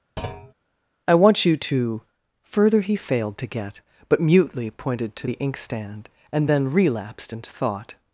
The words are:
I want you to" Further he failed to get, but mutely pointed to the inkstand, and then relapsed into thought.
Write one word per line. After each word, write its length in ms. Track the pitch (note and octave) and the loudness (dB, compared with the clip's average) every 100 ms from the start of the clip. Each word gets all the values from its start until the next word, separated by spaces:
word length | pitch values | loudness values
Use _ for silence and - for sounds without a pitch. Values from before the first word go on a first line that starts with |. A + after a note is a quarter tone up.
| _ - - - - _ _ _ _ _ - | _ -10 -10 -12 -20 _ _ _ _ _ 2
I 80 | |
want 300 | E3+ G3+ G#3 | 6 6 6
you 120 | F3 D#3 | 2 0
to" 460 | - C3+ A#2+ A2 _ _ _ _ | 0 -2 -2 -4 _ _ _ _
Further 380 | _ G#3 G#3 G#3+ | _ 2 4 4
he 140 | F#3+ | 2
failed 420 | G#3 - B2 G#2+ G#2 | -4 0 -2 -2 -6
to 80 | C3 | -8
get, 340 | A#2+ G2+ - _ _ _ | -6 -8 -12 _ _ _
but 120 | - | 0
mutely 500 | D#3+ F3+ D3+ C3 A2 | 4 4 4 -4 -8
pointed 440 | - C#3 A#2+ A2+ - | -6 -6 -4 -6 -6
to 100 | |
the 100 | B2+ A#2 | -8 -4
inkstand, 720 | C#3 C3+ - A#2 G2+ G#2 - _ _ | -6 -6 -8 -8 -8 -14 -18 _ _
and 180 | D3+ D3+ | -2 2
then 240 | D3 C3+ | 2 2
relapsed 640 | E3 F3 A2 G#2 - - | 2 2 0 -8 -14 -12
into 180 | A2+ - | -12 -12
thought. 460 | - B2 G2+ A2 - _ | -6 -4 -4 -12 -20 _